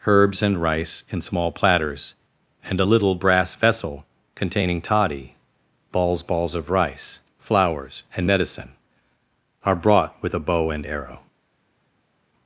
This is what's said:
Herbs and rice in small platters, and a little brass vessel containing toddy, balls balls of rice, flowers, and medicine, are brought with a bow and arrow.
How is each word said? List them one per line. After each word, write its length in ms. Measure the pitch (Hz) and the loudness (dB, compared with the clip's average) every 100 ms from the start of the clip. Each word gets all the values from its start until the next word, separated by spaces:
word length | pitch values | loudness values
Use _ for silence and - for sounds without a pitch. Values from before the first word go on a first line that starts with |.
| - | 4
Herbs 340 | 101 101 - | 4 4 2
and 180 | 104 92 | 0 2
rice 440 | 82 80 80 - _ | 0 0 -4 -10 _
in 100 | 90 | -8
small 300 | - 90 85 | -4 -2 -2
platters, 640 | - 98 87 78 71 - _ _ _ _ _ | 0 2 2 0 -6 -14 _ _ _ _ _
and 160 | - 95 | -6 0
a 60 | |
little 320 | 95 113 101 | 2 4 4
brass 400 | 90 95 92 90 | 2 2 2 0
vessel 500 | - 113 110 80 71 - _ _ | 0 0 0 -6 -10 -16 _ _
containing 480 | - 92 104 90 85 | -6 -4 -2 -2 -2
toddy, 580 | - 107 95 71 65 _ _ _ _ _ _ | 0 0 0 -4 -12 _ _ _ _ _ _
balls 320 | 90 87 87 | -2 0 -2
balls 320 | - 85 85 | -2 -2 -2
of 140 | 85 76 | -4 -2
rice, 500 | 92 80 69 - - _ _ | 0 0 -4 -14 -14 _ _
flowers, 680 | - 104 90 76 65 - _ | 0 2 2 -2 -10 -16 _
and 140 | - 90 | -4 0
medicine, 460 | 95 87 - - _ _ _ _ _ _ _ _ _ | 2 0 -6 -12 _ _ _ _ _ _ _ _ _
are 120 | 98 | -2
brought 400 | 87 107 101 78 - | 0 4 4 2 -6
with 140 | 90 | -6
a 40 | 85 | -4
bow 300 | 76 85 80 | -2 0 0
and 160 | 76 | -4
arrow. 360 | 71 73 67 71 _ _ _ _ _ _ _ _ _ _ _ _ | -6 -8 -10 -16 _ _ _ _ _ _ _ _ _ _ _ _